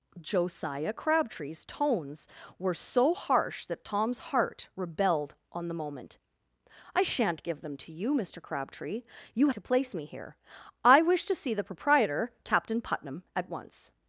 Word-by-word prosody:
Josiah 165 -2 -1
Crabtree's 225 - -1
tones 175 - -2 0.3
were 185 0 0
so 255 - +3
harsh 395 - +1
that - - -7
Tom's 220 +4 0
heart - - -1
rebelled 170 -4 0 0.2
on 170 0 -6
the 170 - -4
moment. 150 -3 -8 0.8
"I 370 - +6
shan't 210 - +2
give 170 -3 -5
them 150 -4 -8
to 135 +4 -12
you, 200 - -2
Mister 195 - -2
Crabtree. 160 - -6 0.3
You 280 +6 +5
to - - -9
place 255 -5 +1
me 155 -4 -5
here. - - -13 0.5
I 260 +5 +11
wish 350 +1 +3
to 390 -2 +1
see 245 -9 -2
the 205 - -1
proprietor, 225 - +2
Captain 230 +1 +1
Putnam, 145 0 -5
at - - -2
once." - - -9
195 Hz, 155 wpm, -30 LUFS, 160-255 Hz, 0.8 s, I